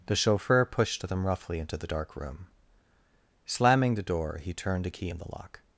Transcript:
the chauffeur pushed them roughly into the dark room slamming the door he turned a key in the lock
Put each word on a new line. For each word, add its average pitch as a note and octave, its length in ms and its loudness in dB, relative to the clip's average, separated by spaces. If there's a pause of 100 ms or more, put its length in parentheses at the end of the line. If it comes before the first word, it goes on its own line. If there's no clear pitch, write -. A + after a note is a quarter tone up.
the G#2 80 2
chauffeur B2 500 4
pushed - 420 -2
them F#2 180 -2
roughly F2+ 340 -2
into D#2+ 180 -6
the E2 100 -8
dark D#2 280 -4
room D2 320 -10 (960)
slamming B2 500 4
the G#2 80 -4
door D#2+ 340 -2
he E2 160 -8
turned F#2 320 -2
a F2 60 -2
key - 180 -6
in E2 120 -6
the E2 120 -10
lock - 300 -14 (160)